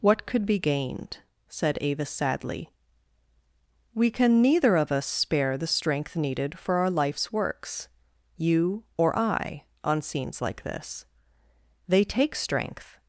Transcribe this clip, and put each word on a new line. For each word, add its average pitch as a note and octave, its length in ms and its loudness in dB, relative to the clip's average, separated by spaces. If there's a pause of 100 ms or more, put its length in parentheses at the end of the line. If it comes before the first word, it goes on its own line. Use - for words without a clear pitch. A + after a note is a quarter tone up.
"What G#3 240 4
could A3 200 0
be G3+ 140 2
gained?" C#3 600 -2 (280)
said - 320 -2
Avis D3 300 -2
sadly." C3+ 600 -4 (1200)
We A#3 180 2
can A#3 300 4
neither C4 340 6
of D3+ 160 2
us C#3 140 0
spare C3+ 520 0
the D#3+ 100 -4
strength D3 480 -2
needed C#3+ 440 -2
for - 160 -2
our F3+ 140 2
life's D3 420 -2
works - 560 -6 (520)
you E3 440 0 (120)
or E3 200 2
I - 500 -4 (180)
on D3+ 180 0
scenes - 380 -6
like - 240 -6
this. - 420 -10 (800)
They F#3+ 160 4
take C#4 300 0
strength. - 640 -6 (100)